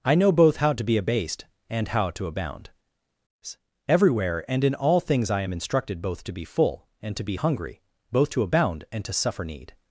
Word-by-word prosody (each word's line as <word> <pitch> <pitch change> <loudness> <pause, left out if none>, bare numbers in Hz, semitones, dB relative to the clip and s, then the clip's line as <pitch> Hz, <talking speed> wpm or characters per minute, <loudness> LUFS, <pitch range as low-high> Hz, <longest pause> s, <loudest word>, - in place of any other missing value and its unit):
I 140 +3 +4
know 195 +3 +6
both 160 -3 +6
how 150 +1 +3
to 120 - -5
be 115 0 +2
abased 110 -4 -2 0.2
and 115 -2 -3
how 105 -5 0
to - - -7
abound; - - -7 1.2
everywhere 115 - +3
and 130 +1 -1
in 140 -1 +4
all 145 +6 +3
things 130 -10 0
I 100 -2 0
am 95 -1 -4
instructed 95 +1 -3
both 90 -3 -6
to - - -8
be 90 -2 -9
full - - -1 0.2
and 105 -2 -6
to - - -4
be 100 -1 -4
hungry, 90 - -3 0.3
both 135 +5 +2
to 125 - 0
abound 85 -5 +1
and 110 -2 -5
to - - -8
suffer - - 0
need. 75 -6 -12
115 Hz, 205 wpm, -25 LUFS, 95-140 Hz, 1.2 s, know